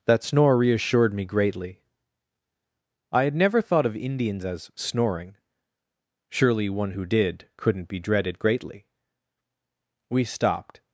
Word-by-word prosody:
That 115 0 +4
snore 145 -3 +5
reassured 120 -1 +3
me 100 -1 -4
greatly. 95 -2 -2 1.3
I 125 - +4
had 145 +2 -1
never 200 +7 +4
thought 170 - +2
of 115 -2 -1
Indians 115 -5 -4
as 90 -3 -8
snoring. 95 -6 -3 0.9
Surely 110 -6 +1
one 100 0 -4
who 95 -1 -7
did 90 -3 0
couldn't 95 -6 -2
be 95 -2 -6
dreaded 95 -2 -1
greatly. 110 -2 -2 1.2
We 125 +1 +1
stopped 110 - -3
110 Hz, 125 wpm, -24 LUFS, 95-125 Hz, 1.3 s, snore